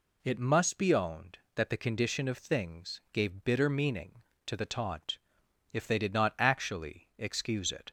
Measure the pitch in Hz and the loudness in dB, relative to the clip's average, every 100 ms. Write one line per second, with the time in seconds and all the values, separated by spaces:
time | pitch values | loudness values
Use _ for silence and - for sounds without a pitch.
0 | _ _ 127 123 123 156 175 - 190 139 | _ _ -4 -2 4 4 4 2 4 4
1 | 87 80 87 - _ - 113 110 123 110 | 2 -6 -14 -20 _ -4 -2 -2 -2 0
2 | 120 - 131 123 - 135 85 82 92 - | 0 0 -2 -4 -2 -2 -2 -10 -14 -14
3 | _ 117 104 95 - 120 143 139 143 110 | _ 0 0 0 0 4 4 2 0 -2
4 | - - _ _ - 104 107 - 107 82 | -8 -20 _ _ -10 -6 -4 -2 -4 -4
5 | - - _ _ _ _ _ 110 - 110 | -6 -10 _ _ _ _ _ -8 0 0
6 | 104 107 107 - 123 131 - 95 78 - | 2 2 2 4 2 2 -4 -6 -8 -12
7 | _ - 107 - - 110 92 - - | _ -10 -6 -4 -2 -2 -2 -6 -14